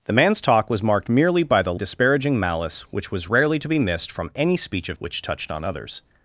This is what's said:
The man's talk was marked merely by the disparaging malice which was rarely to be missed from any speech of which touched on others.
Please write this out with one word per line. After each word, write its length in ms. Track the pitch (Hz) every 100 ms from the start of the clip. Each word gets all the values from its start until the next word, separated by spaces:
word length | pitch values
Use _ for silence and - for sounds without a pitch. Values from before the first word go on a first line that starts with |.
The 80 | -
man's 280 | 110 175 214
talk 260 | - 110 -
was 140 | 110
marked 280 | 110 101 -
merely 340 | 120 170 175
by 180 | 156 104
the 140 | 92
disparaging 640 | 87 98 - 123 139 139 127
malice 440 | 90 82 82 - -
which 180 | 101 -
was 200 | 95 82
rarely 340 | 117 151 156
to 80 | 151
be 100 | 156
missed 320 | 104 85 -
from 180 | - 82
any 220 | - 160 180
speech 320 | - 95 85
of 100 | 82
which 240 | - -
touched 280 | - 76 -
on 140 | 78
others. 380 | 85 78 53 - _ _